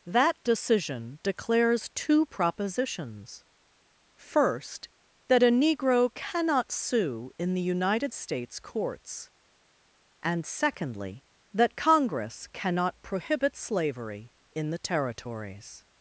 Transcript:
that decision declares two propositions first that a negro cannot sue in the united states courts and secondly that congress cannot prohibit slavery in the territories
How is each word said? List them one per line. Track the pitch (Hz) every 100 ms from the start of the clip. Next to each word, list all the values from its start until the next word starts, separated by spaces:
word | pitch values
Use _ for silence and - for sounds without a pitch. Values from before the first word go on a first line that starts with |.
that | - 220 294 -
decision | - 226 - 214 156 127 117 143
declares | 196 - - 233 233 233 -
two | - - 302 311
propositions | - 170 - 202 180 262 - 131 104 104 - _ _ _ _ _ _ _ _
first | - 302 226 123 - - - _ _ _ -
that | 254
a | 240
negro | 240 302 302 269 247 247
cannot | - - 349 330 277 -
sue | - - 240 165 113 127 -
in | 180
the | 185
united | 180 180 185 220 269
states | - - 135 120 -
courts | - 226 165 95 - - - _ _ _ _ _ _ _ _ _
and | 165 170 156
secondly | - 294 - 147 104 98 107 _ _ _
that | 196 233 -
congress | 311 320 254 143 107 - -
cannot | - 190 175 180 -
prohibit | - 190 - 302 277 -
slavery | - 208 156 123 110 104 113 _ _
in | 156 156
the | 165
territories | - 165 131 113 123 113 104 98 - - _ _